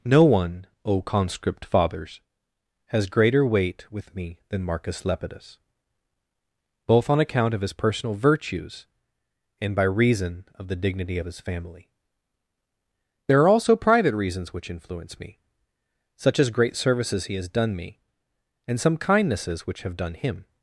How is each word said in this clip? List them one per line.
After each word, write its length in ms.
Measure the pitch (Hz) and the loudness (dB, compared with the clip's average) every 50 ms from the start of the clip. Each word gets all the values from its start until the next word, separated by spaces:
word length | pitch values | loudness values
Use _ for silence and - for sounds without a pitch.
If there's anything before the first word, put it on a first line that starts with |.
| _ | _
No 200 | 120 135 151 165 | 6 8 8 8
one, 420 | 156 117 95 90 85 87 90 92 _ _ _ _ | 8 6 4 2 0 -4 -10 -14 _ _ _ _
O 200 | 107 101 95 - | 0 0 0 0
conscript 600 | - - 104 95 92 - - - 95 87 _ - | 0 0 0 0 0 -4 -4 -4 -4 -4 _ -6
fathers, 580 | - - 95 87 85 90 87 82 - - - _ _ _ _ _ _ _ _ _ _ _ _ _ | 0 2 2 2 2 -2 -8 -12 -14 -16 -20 _ _ _ _ _ _ _ _ _ _ _ _ _
has 200 | _ - 110 101 | _ -4 -4 -4
greater 380 | 92 - 117 110 113 127 143 139 | 0 2 4 4 4 4 2 2
weight 400 | 120 110 101 92 90 - - - _ | 4 2 2 0 0 -4 -10 -20 _
with 240 | 104 104 - - - | -12 -12 -12 -10 -10
me 240 | 95 87 82 85 _ _ _ | -10 -10 -10 -12 _ _ _
than 140 | - 98 92 | -6 -4 -2
Marcus 400 | 87 85 82 - - - - - | -4 -4 -4 -4 -8 -10 -4 -2
Lepidus, 560 | 95 87 - - 80 - - - - - _ _ _ _ _ _ _ _ _ _ _ _ _ _ _ _ _ _ _ _ _ _ _ _ _ _ | -4 -4 -2 -6 -12 -12 -16 -20 -20 -20 _ _ _ _ _ _ _ _ _ _ _ _ _ _ _ _ _ _ _ _ _ _ _ _ _ _
both 200 | - 113 120 - | 4 4 4 4
on 120 | - 143 147 | 2 0 0
account 340 | 156 - - 127 113 117 113 | 0 0 0 0 0 0 0
of 80 | 98 | -2
his 120 | 98 98 - | -4 -6 -4
personal 420 | - - 110 107 - - 117 104 | -2 -2 -2 -2 -2 -6 -6 -6
virtues 720 | 101 113 147 156 151 - - 95 85 82 71 - - - _ _ _ _ _ _ _ _ _ _ _ _ _ _ _ | 2 2 2 2 2 -2 -8 -8 -8 -8 -12 -16 -20 -20 _ _ _ _ _ _ _ _ _ _ _ _ _ _ _
and 160 | 107 98 101 | -6 -2 0
by 80 | 101 95 | 2 2
reason 600 | 95 95 107 120 120 117 98 92 87 87 90 95 _ _ | 2 2 2 4 2 2 0 -2 -6 -6 -10 -18 _ _
of 140 | - 98 92 | -16 -8 -8
the 60 | 95 | -6
dignity 440 | 87 95 98 92 95 92 87 90 | -2 -2 -2 -2 -2 -6 -4 -6
of 80 | 87 82 | -6 -6
his 160 | 87 85 - | -8 -12 -10
family. 480 | _ - 90 87 85 85 85 85 - _ _ _ _ _ _ _ _ _ _ _ _ _ _ _ _ _ _ _ _ _ _ _ _ _ _ _ _ | _ -8 -6 -6 -8 -10 -16 -20 -20 _ _ _ _ _ _ _ _ _ _ _ _ _ _ _ _ _ _ _ _ _ _ _ _ _ _ _ _
There 140 | - 135 139 | 2 4 6
are 80 | 151 180 | 6 6
also 260 | 214 233 - - 226 | 6 4 4 2 2
private 400 | 220 - 214 226 233 208 151 107 | 4 4 4 4 4 4 2 0
reasons 380 | 107 101 92 90 92 87 - - | 0 -2 -2 -4 -6 -8 -8 -10
which 180 | 87 - - | -12 -10 -10
influence 480 | 90 82 _ - 90 85 85 82 - - | -12 -12 _ -12 -12 -12 -10 -14 -16 -16
me, 180 | - 98 104 _ _ _ _ _ _ _ _ _ _ _ _ _ _ _ _ | -16 -18 -18 _ _ _ _ _ _ _ _ _ _ _ _ _ _ _ _
such 240 | _ - 135 - - | _ 0 0 2 2
as 100 | 143 120 | 0 0
great 280 | 110 123 117 117 - | 2 0 0 0 0
services 480 | - - 131 127 123 117 - - 95 - | -2 0 0 0 0 -2 -4 -4 -6 -4
he 100 | - 101 | -6 -6
has 140 | 95 90 90 | -8 -8 -4
done 260 | - 120 113 113 101 | -2 -2 -2 0 -2
me, 240 | 85 87 92 - _ _ _ _ _ _ _ _ _ _ _ _ _ _ - | -6 -8 -12 -14 _ _ _ _ _ _ _ _ _ _ _ _ _ _ -6
and 100 | 123 123 | -6 0
some 180 | - 160 160 | 0 0 0
kindnesses 720 | 156 - - 196 214 214 156 107 - - 95 85 80 - | 0 0 0 2 2 2 0 -2 -2 -4 -6 -8 -6 -8
which 160 | - 87 - - | -10 -10 -8 -8
have 140 | 95 87 | -10 -6
done 160 | 87 92 85 85 | -6 -6 -6 -6
him. 320 | - - 135 92 92 - _ _ _ | -6 -6 -6 -6 -8 -14 _ _ _